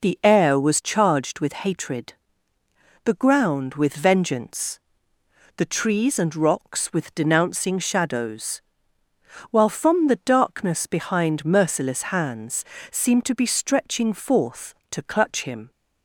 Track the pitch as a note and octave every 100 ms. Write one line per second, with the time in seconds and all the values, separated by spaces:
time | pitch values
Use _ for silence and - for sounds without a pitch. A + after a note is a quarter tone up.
0 | G3 - G#3 G#3+ D#3+ C#3 D3 D3+ - A3
1 | G3+ D3 B2+ - D3 - G3 F3+ - B2
2 | - _ _ _ _ _ _ _ _ _
3 | - G#3 C4 C#4 G#3 C#3 C3 C3+ D3 D3
4 | F#3 F#3+ F3 B2+ - - - - _ _
5 | _ _ _ _ _ - E3 - A3+ G#3
6 | B3 - E3+ D#3 D#3 F#3+ _ - - E3
7 | - - D3+ D#3+ F3 F3 F#3+ F#3 - G3
8 | E3 A#2+ A#2 A2 - - _ _ _ _
9 | _ _ _ - - A3+ G#3+ - D#4+ F4+
10 | D4+ A#3 - C4 - - G#3+ E3+ - E3+
11 | - F3+ E3 D3+ D#3 G3 F3 - C3 B2+
12 | - F#3+ D3 A2+ A2+ - - - - -
13 | - A#3+ - B3+ B3 - - C#4 - -
14 | A3+ G3 - B3 A#2+ - - _ _ -
15 | - G#3+ G#3+ - - A#2 A2+ _ _ _